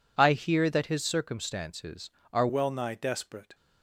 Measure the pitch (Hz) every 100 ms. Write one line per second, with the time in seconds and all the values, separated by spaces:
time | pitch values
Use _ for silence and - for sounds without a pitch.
0 | _ - 143 143 - 160 160 151 147 156
1 | - 165 - 113 - 101 82 - 85 -
2 | - _ _ 117 123 135 139 131 120 113
3 | 131 123 - 104 - - _ _